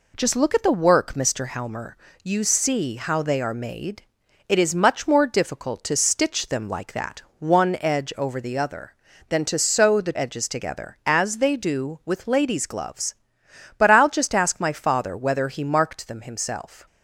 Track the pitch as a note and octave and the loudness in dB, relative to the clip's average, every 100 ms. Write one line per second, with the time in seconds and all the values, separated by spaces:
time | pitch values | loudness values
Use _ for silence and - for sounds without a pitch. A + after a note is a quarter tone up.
0 | _ - B3 A#3+ D4+ A4+ G4 G#3 E3 F3 | _ -4 -2 2 2 2 2 4 6 6
1 | - C#3 C3 - B2+ - A#2+ A2+ A#2 - | 4 -2 -2 -2 -6 -6 -8 -8 -12 -16
2 | - _ F#3+ G#3 G#3 - - B3+ C#3+ A#2 | -20 _ -6 -2 0 0 0 0 -2 -6
3 | C#3+ D#3 D3 C#3 A#2 A#2 A#2+ A#2 D#3 G#3 | -4 -2 0 0 -2 -4 -8 -8 -10 -10
4 | _ _ _ _ - G3 E3+ E3+ G#3 - | _ _ _ _ 0 2 2 4 4 2
5 | - D4 C#4+ G3+ E3 C3+ C3 A2 - D3 | 2 4 4 0 -2 -4 -8 -8 -4 -2
6 | - - - - - B2 G#2 F2+ - - | 0 0 -2 -2 -4 -6 -4 -8 -8 -8
7 | - - _ _ D#3 F3+ F#3 F3+ D#3 D3 | -8 -12 _ _ 2 4 4 0 0 -2
8 | C3+ - C#3 B2+ B2 B2+ C#3+ - C2+ _ | -4 -6 -6 -4 -6 -4 -4 -6 -16 _
9 | _ - _ D#3+ D3+ E3 - - G#3+ G#3+ | _ -20 _ -2 0 -2 0 4 4 4
10 | F3+ - C3 A#2 - - E2+ - - _ | 0 -4 -6 -6 -6 -6 -8 -8 -12 _
11 | - D#3+ G3+ A3 C#4 C#4 F#3 C3+ C3+ D#3+ | 2 2 2 0 0 0 -2 -2 -4 -8
12 | - F#3 - C4 C#4+ F3 - G#2 C#2+ - | -6 -6 0 0 0 -2 -4 -6 -8 -8
13 | - _ _ _ _ - - _ G#3 G#3+ | -10 _ _ _ _ -20 -20 _ 6 8
14 | D4 D4+ C4+ G#3 F3+ - E3 D3 D#3 B2+ | 6 2 0 0 0 0 -4 -2 0 0
15 | G#2 F#2+ C3 C3+ C3+ D3+ C#3+ D3+ D#3+ - | -2 -4 -2 -2 -2 -4 0 2 0 -4
16 | - A2+ A#2 A#2 - G#2+ - - _ _ | -14 -12 -12 -8 -6 -8 -10 -20 _ _